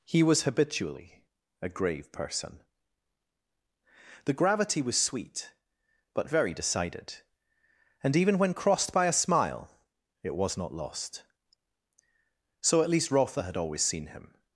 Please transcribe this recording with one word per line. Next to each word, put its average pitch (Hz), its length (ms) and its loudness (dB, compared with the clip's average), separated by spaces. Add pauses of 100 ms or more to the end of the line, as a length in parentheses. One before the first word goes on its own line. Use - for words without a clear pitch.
He 165 200 4
was 160 200 6
habitually - 800 -2 (360)
a 90 80 -6
grave 85 420 -4
person; - 520 -8 (1600)
the 143 80 0
gravity 196 480 2
was 123 180 0
sweet, - 540 -6 (600)
but - 160 -2
very 135 240 0
decided, - 680 -4 (800)
and 139 120 2
even 190 220 4
when 185 160 2
crossed - 380 2
by 180 140 2
a 175 80 2
smile 95 560 0 (540)
it 73 120 -4
was 92 220 -2
not 90 160 -6
lost. - 500 -10 (1400)
So 165 200 4
at 160 80 0
least 165 220 2
Rotha 139 320 2
had 90 140 -6
always 80 240 -2
seen 78 260 -2
him. - 280 -18 (200)